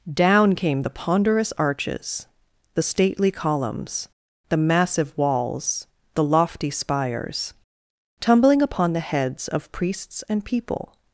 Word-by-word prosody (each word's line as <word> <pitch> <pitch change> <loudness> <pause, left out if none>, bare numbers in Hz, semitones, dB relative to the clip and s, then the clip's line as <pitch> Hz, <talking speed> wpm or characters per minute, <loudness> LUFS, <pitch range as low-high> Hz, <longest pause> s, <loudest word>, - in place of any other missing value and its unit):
Down 195 +5 +6
came 155 -7 -1
the - - -3
ponderous 215 +5 +1
arches, 145 -1 -2 0.5
the 165 - +1
stately 195 +3 +2
columns, 150 - -3 0.4
the 165 - +2
massive 165 -1 +2
walls, 135 -4 -1 0.3
the 160 - +2
lofty 155 0 +1
spires, 135 -4 -3 0.7
tumbling 265 +5 +6
upon 180 -11 +1
the 165 - -1
heads 140 -5 -3
of 150 - -5
priests 185 +1 -4
and 210 -1 -2
people. 240 -2 -5
165 Hz, 120 wpm, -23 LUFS, 145-195 Hz, 0.7 s, Down